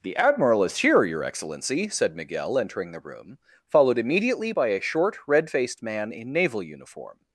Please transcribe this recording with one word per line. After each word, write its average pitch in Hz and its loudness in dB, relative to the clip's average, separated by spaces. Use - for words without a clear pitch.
"The 90 -6
Admiral 156 4
is - -2
here, 262 6
Your 80 -2
Excellency," 78 -4
said 101 0
Miguel 80 -4
entering 98 -4
the 82 -12
room, 73 -18
followed 131 6
immediately 208 0
by 190 0
a 98 0
short, 185 -2
red 156 2
faced 127 -4
man 110 -6
in 120 -12
naval 147 0
uniform. 67 -16